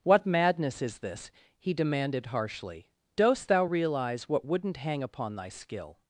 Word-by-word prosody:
"What 200 +3 +7
madness 170 -6 +2
is 120 -5 -4
this?" - - -9 0.3
he 185 - -2
demanded 140 -6 -1
harshly. 100 -7 -6 0.3
"Dost 235 +5 +4
thou 185 -2 +5
realize 145 -9 -1
what 150 - 0
wouldn't 180 +5 -2
hang 150 0 -3
upon 110 -4 -6
thy 95 -1 -9
skill? - - -12
150 Hz, 160 wpm, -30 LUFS, 125-180 Hz, 0.3 s, What